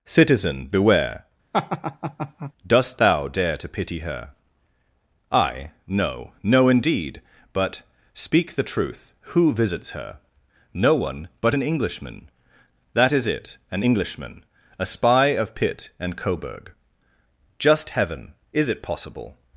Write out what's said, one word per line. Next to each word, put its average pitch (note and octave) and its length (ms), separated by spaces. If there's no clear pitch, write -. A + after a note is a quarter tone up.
"Citizen, F#2 600
beware! F#2 600
Dost B2 300
thou D#2 320
dare E2+ 260
to - 140
pity F2 300
her?" C#2 320
"I? D2 400
No, D#2+ 460
no, B2+ 240
indeed. B2 540
But" - 300
"Speak - 420
the - 120
truth! - 460
Who E3 220
visits G2+ 380
her?" G#1+ 280
"No A#2 200
one D#2+ 360
but A#2 160
an C#3 80
Englishman." A#2+ 720
"That B2+ 180
is C3 160
it, - 300
an F#2+ 100
Englishman, G2 640
a F#2+ 60
spy B2+ 440
of A2 260
Pitt - 440
and F2+ 200
Coburg." D#2 560
"Just D#3 320
Heaven! D#2 440
is D3 160
it - 140
possible?" - 560